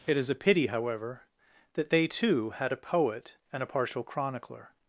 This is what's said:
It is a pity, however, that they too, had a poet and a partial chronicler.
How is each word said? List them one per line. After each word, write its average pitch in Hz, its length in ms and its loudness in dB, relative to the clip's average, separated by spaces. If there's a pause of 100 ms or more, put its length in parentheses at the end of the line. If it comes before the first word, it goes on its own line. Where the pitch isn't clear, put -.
It 151 100 2
is 135 120 0
a 135 60 0
pity, 180 320 4
however, 117 540 -4 (540)
that 156 160 -2
they 165 180 4
too, 151 460 2
had 131 200 -2
a 131 60 -2
poet 127 600 0 (140)
and 131 120 -4
a 127 40 -4
partial 123 380 -2
chronicler. 127 720 -8 (140)